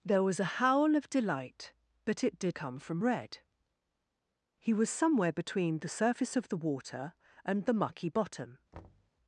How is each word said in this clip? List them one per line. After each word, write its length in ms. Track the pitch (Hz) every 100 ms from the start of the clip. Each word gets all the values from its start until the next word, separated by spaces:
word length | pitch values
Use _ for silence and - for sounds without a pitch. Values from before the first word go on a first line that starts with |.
There 200 | - 196
was 160 | 190 180
a 160 | 180 -
howl 360 | 254 269 302
of 140 | 302 -
delight. 640 | 269 208 139 127 - - _ _ _
But 200 | - -
it 160 | - -
did 180 | 180 -
come 240 | 143 127
from 240 | - 170
Red. 380 | 240 208 107 - _ _ _ _ _ _ _ _ _ _ _ _
He 160 | -
was 160 | 214 220
somewhere 420 | - 320 277 175
between 480 | 156 - 196 170 160
the 80 | 143
surface 480 | - 226 240 254 262
of 120 | -
the 80 | 185
water 580 | 160 135 - 123 143 _ _ -
and 220 | - 202 196
the 80 |
mucky 360 | 226 156 - 175
bottom. 500 | 226 208 - 120 123 _ 85 - _ _ _